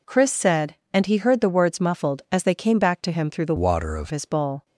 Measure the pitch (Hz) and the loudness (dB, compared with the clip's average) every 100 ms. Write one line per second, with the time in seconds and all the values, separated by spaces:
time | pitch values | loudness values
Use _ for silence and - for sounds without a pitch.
0 | - 254 269 - 196 160 151 - _ 190 | -2 2 2 2 0 0 -2 -8 _ -2
1 | 196 208 226 254 208 180 175 - 175 175 | 2 2 2 2 2 2 2 0 -2 0
2 | 147 139 _ 185 - 180 220 226 180 175 | -4 -4 _ -2 0 0 0 2 2 0
3 | - 165 151 - 160 156 90 82 80 78 | -4 -4 -4 -4 -4 0 2 0 -2 -6
4 | 76 147 - 156 143 139 _ | -6 -8 -4 -4 -2 -6 _